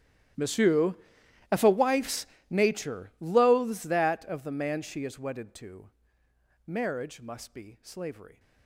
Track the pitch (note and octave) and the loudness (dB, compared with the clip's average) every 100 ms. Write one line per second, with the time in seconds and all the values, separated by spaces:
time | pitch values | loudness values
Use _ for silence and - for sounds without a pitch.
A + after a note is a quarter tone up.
0 | _ _ _ - D3 - G#3 D#3 F3 F#3 | _ _ _ -6 -4 4 6 6 2 -2
1 | _ _ _ _ _ G3 A3+ G3 C4 C4+ | _ _ _ _ _ 4 6 6 2 2
2 | B3+ - - _ _ F#3 G#3+ G#3+ D3+ G#2 | -2 -8 -10 _ _ 2 2 0 -8 -10
3 | G2 _ D#3+ G#3+ B3 B3 A#3+ G#3 D#3 E3+ | -12 _ 2 4 6 4 2 -6 -2 0
4 | D#3+ E3 - D#3 D3 C#3+ D3 D#3 D3+ D3+ | 2 -2 -8 -10 -8 -6 -4 -6 -8 -8
5 | C3+ B2+ C3+ B2 A2 - G#2 F#2 G2+ _ | -10 -8 -10 -10 -14 -16 -18 -18 -20 _
6 | _ _ _ _ _ _ - F#3+ A3+ C3 | _ _ _ _ _ _ -10 -6 -4 -6
7 | D3 - A#2 A#2 - C3 G#2 A#2 - F#3 | -8 -12 -14 -14 -14 -18 -18 -20 -18 -12
8 | E3+ G#2+ G2 _ _ _ | -12 -12 -20 _ _ _